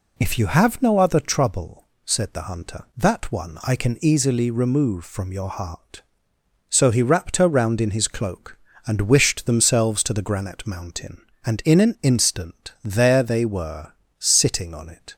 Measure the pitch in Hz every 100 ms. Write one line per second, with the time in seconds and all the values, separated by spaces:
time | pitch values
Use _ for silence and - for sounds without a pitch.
0 | _ _ 131 - 104 151 233 - 240 208
1 | 185 165 - - 123 95 87 - _ _
2 | - - 104 87 87 87 85 - - -
3 | 180 233 - 104 85 80 - 127 120 117
4 | 160 151 135 120 120 117 123 139 139 90
5 | - - 92 95 95 - 90 80 _ -
6 | _ _ _ _ _ _ _ - 135 113
7 | 120 170 - - 180 139 113 113 110 107
8 | - - 98 - - - _ - - 107
9 | 101 139 - - - 117 - 120 113 107
10 | - 107 95 98 98 - - 87 87 -
11 | - - _ _ - 110 - 165 214 -
12 | 139 120 - - 85 - - _ 107 101
13 | 123 131 117 117 113 98 80 78 76 _
14 | _ _ - - - - 87 76 80 82
15 | -